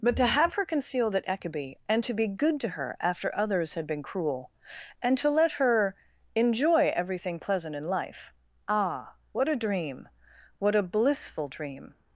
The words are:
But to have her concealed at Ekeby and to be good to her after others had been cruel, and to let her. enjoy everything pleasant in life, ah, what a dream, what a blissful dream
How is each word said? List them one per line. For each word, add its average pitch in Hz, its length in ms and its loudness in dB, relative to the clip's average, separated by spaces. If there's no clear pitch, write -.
But 233 120 2
to 247 100 4
have 294 300 2
her 392 100 0
concealed 247 500 0
at - 120 0
Ekeby 151 500 -6
and 226 180 2
to 226 100 -2
be 220 100 2
good 277 360 0
to 175 80 -2
her 147 300 -6
after - 360 -2
others 196 400 0
had 165 100 -4
been 147 160 -4
cruel, 147 480 -4
and 254 200 4
to 294 100 2
let 311 240 4
her. 226 420 2
enjoy 240 640 4
everything 180 440 -4
pleasant 160 360 -2
in 147 120 -6
life, - 460 -6
ah, 180 460 -2
what 247 160 0
a 311 80 2
dream, 190 540 -2
what 202 180 2
a 214 60 6
blissful 214 680 0
dream 139 460 -10